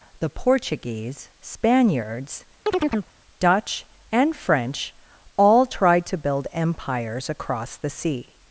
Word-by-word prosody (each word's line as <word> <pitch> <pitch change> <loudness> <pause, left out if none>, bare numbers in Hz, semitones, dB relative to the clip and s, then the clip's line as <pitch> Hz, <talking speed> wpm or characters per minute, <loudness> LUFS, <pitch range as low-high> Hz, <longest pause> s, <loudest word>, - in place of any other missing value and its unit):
The - - -2
Portuguese, 135 - -2
Spaniards, 145 - +1 0.9
Dutch, 185 +4 +2 0.3
and 275 +7 +3
French 135 - -1 0.4
all 215 +6 +8
tried 175 -7 +3
to 190 - -3
build 140 -2 -2
empires 130 -7 -3
across 125 -5 -5
the 145 - -5
sea. 145 -4 -5
155 Hz, 100 wpm, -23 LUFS, 130-205 Hz, 0.9 s, all